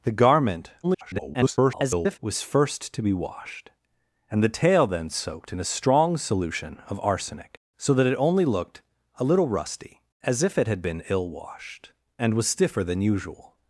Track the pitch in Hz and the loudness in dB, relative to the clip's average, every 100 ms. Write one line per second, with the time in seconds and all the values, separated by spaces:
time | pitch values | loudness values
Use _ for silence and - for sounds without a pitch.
0 | - 107 120 156 123 85 - - 175 185 | -4 4 6 6 4 -2 -10 -6 -2 -2
1 | - 92 - 127 131 - 131 - 135 87 | -4 -8 -4 0 2 4 2 2 0 2
2 | 82 - 110 - - 139 143 - - - | 0 -2 -6 -6 0 2 2 -2 -10 -2
3 | 107 92 76 - - - - _ _ _ | 0 0 -4 -10 -16 -16 -20 _ _ _
4 | _ _ _ 107 110 - 165 185 120 87 | _ _ _ 2 2 2 4 4 4 0
5 | 80 - - 80 - 90 90 - 131 139 | -4 -6 -8 -10 -10 -8 -6 -2 2 4
6 | 165 165 - 98 85 - 78 71 - 101 | 2 -2 -2 -2 0 -6 -10 -16 -10 -4
7 | 101 92 - 73 - - _ _ - 131 | -2 -2 -4 -12 -16 -20 _ _ 0 4
8 | 127 127 147 190 165 95 85 - _ _ | 4 2 2 2 2 0 -4 -14 _ _
9 | _ - 131 185 156 92 73 - - _ | _ -4 0 2 2 -2 -4 -12 -16 _
10 | _ _ - 120 160 - 113 98 87 82 | _ _ -4 0 0 0 -2 -2 -4 -6
11 | - 95 90 73 - - - - - _ | -2 -2 -2 -8 -14 -16 -18 -18 -20 _
12 | _ - 117 110 113 - 180 - 90 90 | _ -2 0 2 0 0 0 0 -2 0
13 | 101 101 87 - - _ | 2 0 -2 -14 -20 _